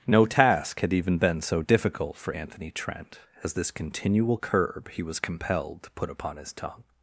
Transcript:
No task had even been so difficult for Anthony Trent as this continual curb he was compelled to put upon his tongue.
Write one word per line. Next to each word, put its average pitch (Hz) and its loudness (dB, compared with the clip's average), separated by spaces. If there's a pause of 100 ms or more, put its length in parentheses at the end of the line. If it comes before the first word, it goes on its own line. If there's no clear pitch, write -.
No 110 8
task 113 4
had 90 0
even 90 2
been 82 2
so 82 -2
difficult 87 2
for - -8
Anthony 80 -10
Trent - -12 (240)
as - -4
this 90 -4
continual 104 0
curb - -2
he - -8
was 80 -8
compelled 82 -4
to - -20
put - -6
upon 76 -10
his 76 -14
tongue. - -12 (180)